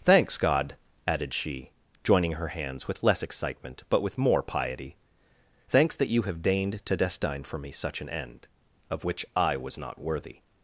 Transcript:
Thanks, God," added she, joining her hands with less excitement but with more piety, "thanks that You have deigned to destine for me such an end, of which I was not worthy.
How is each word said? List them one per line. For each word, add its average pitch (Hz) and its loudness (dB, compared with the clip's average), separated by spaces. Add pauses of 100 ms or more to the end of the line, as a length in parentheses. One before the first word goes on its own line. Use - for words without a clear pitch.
Thanks, - 6
God," 71 2 (280)
added 73 -2
she, 65 -8 (340)
joining 90 4
her 80 -4
hands 67 -8
with - -6
less 104 4
excitement 69 -8
but - 4
with 95 -4
more 120 4
piety, 65 -6 (720)
"thanks 151 4
that - 0
You 117 2
have 85 -4
deigned 98 0
to 95 0
destine 82 -2
for - -8
me 71 -10
such - -6
an - -10
end, - -10 (420)
of - -6
which - -4
I 80 4
was 65 -8
not 65 -10
worthy. 78 -6 (240)